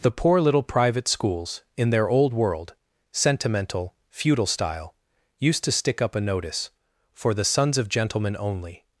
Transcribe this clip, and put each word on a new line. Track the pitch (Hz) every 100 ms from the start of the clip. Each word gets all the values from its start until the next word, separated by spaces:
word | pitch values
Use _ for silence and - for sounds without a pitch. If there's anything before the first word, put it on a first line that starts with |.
The | 123
poor | - 170 180
little | 151 143
private | - 123 123 120 -
schools, | - 110 87 87 - _ -
in | 117
their | 113 104
old | 127 143
world, | 117 107 80 85 _ _ _ _
sentimental, | - 147 139 120 107 98 92 90 _ _
feudal | - 151 135 98
style, | - 87 80 80 _ _ _ _ _
used | 143 160
to | -
stick | - - -
up | 117
a | 107
notice, | 101 95 82 - - _ _ _ _
"For | - 120
the | 104
Sons | 101 - 143 135
of | 107
Gentlemen | 120 110 110 104
only." | 104 104 95 85 87 _ _